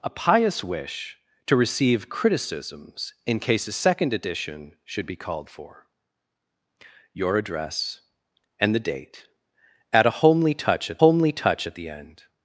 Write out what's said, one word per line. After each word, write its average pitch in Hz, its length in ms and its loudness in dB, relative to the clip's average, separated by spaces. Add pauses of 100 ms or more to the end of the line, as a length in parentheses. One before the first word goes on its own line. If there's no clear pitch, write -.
A - 60 -4
pious 220 540 0
wish 82 560 -8 (260)
to 143 100 4
receive 123 540 0
criticisms - 1040 -4 (140)
"in 113 120 0
case 113 280 0
a 107 40 -8
second 175 420 0
edition 78 600 -8 (100)
should - 220 -8
be 98 100 -8
called 80 320 -8
for"; - 380 -20 (1300)
your 92 240 0
address, 82 640 -6 (580)
and 104 140 4
the 113 60 0
date, 76 480 -8 (680)
add 113 140 8
a - 140 0
homely 160 340 6
touch - 340 -2
at - 120 0
homely 160 340 6
touch - 340 0
at 85 120 -10
the 85 120 -10
end. 76 380 -16 (180)